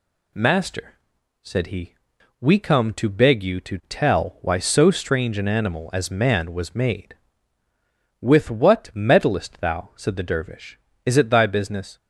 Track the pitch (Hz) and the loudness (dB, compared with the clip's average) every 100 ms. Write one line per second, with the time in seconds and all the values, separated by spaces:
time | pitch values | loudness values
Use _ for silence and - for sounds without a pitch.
0 | _ _ _ - 120 185 - - - _ | _ _ _ -2 0 0 -2 -12 -16 _
1 | _ _ _ _ - 95 82 92 87 _ | _ _ _ _ -6 -4 -4 -8 -12 _
2 | _ _ _ _ 123 202 - 143 110 - | _ _ _ _ 2 2 2 0 0 -2
3 | 110 98 127 120 95 90 - 95 _ - | -6 2 4 4 -2 -6 -6 -12 _ -4
4 | 147 87 85 _ 95 90 - - 170 185 | 0 2 0 _ -4 -2 0 4 4 2
5 | - 131 123 104 101 110 101 82 82 95 | -2 -2 -2 -2 -2 0 -2 -6 -6 -6
6 | 90 92 127 101 82 85 85 110 127 - | -6 -2 0 0 -2 -8 -8 -4 -4 -4
7 | _ - _ _ _ _ _ _ _ _ | _ -20 _ _ _ _ _ _ _ _
8 | _ _ 113 151 - 110 160 226 - 104 | _ _ 4 4 2 2 4 2 -2 -4
9 | 107 175 143 90 - - 85 85 - _ | 4 4 4 -2 -8 -6 -6 -6 -10 _
10 | - 98 87 82 78 - - - _ _ | -6 -6 -4 -4 -6 -16 -20 -20 _ _
11 | - 127 117 117 110 101 101 101 - - | 0 2 4 2 4 0 -2 -8 -10 -18